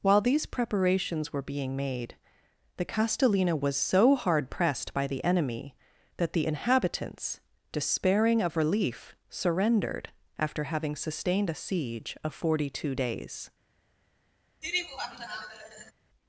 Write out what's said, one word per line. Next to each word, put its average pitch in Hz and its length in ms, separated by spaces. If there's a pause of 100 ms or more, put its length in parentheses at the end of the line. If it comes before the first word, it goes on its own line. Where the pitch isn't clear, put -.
While 202 200
these 254 260
preparations 185 840
were 139 120
being 135 320
made, 131 400 (640)
the 175 80
Castellina 202 680
was 143 220
so 233 380
hard 156 340
pressed - 440
by 139 120
the 135 180
enemy, 139 520 (420)
that 165 160
the 160 140
inhabitants, - 960 (300)
despairing 214 680
of 175 140
relief, 160 600 (140)
surrendered, 185 800 (280)
after 151 280
having 151 300
sustained 185 540
a 156 60
siege 123 680
of 151 100
forty 151 380
two 135 260
days. - 560 (2750)